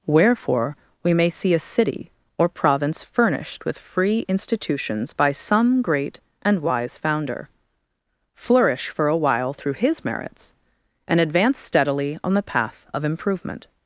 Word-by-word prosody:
Wherefore, 155 - +3 0.3
we 175 0 +3
may 170 0 +4
see 180 +1 0
a 165 - +4
city 225 +7 -2 0.3
or 170 +1 +4
province 145 -2 0
furnished 235 -1 -1
with - - -3
free 200 +5 -1
institutions 190 - -2
by 145 0 +3
some 230 - +2
great 145 - -1 0.2
and 205 -3 +2
wise 125 -6 -2
founder, 150 -5 -3 0.8
flourish 245 - +2
for 150 - -1
a 155 +2 +3
while 135 -4 +1
through 140 0 -4
his 265 - 0
merits, - - -7 0.5
and 170 - +3
advance 175 - +3
steadily 140 +2 0
on 185 - 0
the 200 - +3
path 120 - -3
of 145 - -4
improvement. 175 +5 -4
165 Hz, 145 wpm, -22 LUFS, 145-200 Hz, 0.8 s, may